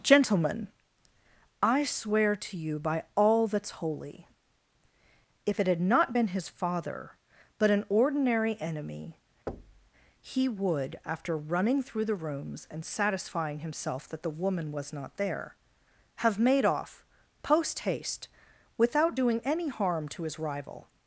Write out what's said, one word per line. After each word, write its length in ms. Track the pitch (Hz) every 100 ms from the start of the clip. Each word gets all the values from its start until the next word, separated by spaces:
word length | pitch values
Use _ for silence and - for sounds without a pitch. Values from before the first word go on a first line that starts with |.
Gentlemen, 640 | - 285 262 190 156 - - _ _ _ _ _ _ _ _ _
I 220 | 214 269
swear 520 | 285 - 214 214 214
to 220 | 208 - 175
you 220 | 156 151
by 240 | 156 160 -
all 300 | - 208 226
that's 360 | 220 202 - -
holy, 440 | 165 143 143 - - _ _ _ _ _ _ _ _ _ _ _
if 140 | - 202
it 80 | 185
had 140 | 170
not 340 | 180 254 -
been 160 | 240 220
his 180 | 185 -
father, 680 | - 175 175 160 - - - _ _ _ _
but 120 | 214
an 140 | 202 -
ordinary 680 | 208 269 285 262 233 220 214
enemy, 560 | 160 156 151 151 156 - _ _ - - - - _ _ _ _
he 280 | - 262 262
would, 500 | 196 190 151 139 - -
after 320 | 160 - 156
running 460 | 151 175 208 277
through 220 | 254 220 220
the 100 | 202
rooms 500 | 160 143 151 147 -
and 160 | 160
satisfying 760 | 160 - 208 190 - 175 156 147
himself 480 | 156 147 160 135 -
that 160 | 160
the 60 | 165
woman 420 | 151 185 185 156
was 200 | 147 143
not 260 | 151 135 -
there, 360 | 202 151 - - _ _ _ _ _ -
have 240 | 233 196
made 260 | 240 269 208
off, 380 | 147 - - _ _ _ _
post 340 | - 311 320 -
haste, 500 | 208 - - - - _ - _ _ -
without 400 | 233 294 330
doing 280 | 247 247 233
any 240 | 262 330 330
harm 400 | - 190 170 151
to 160 | -
his 160 | 160 156
rival. 480 | 156 143 139 - - _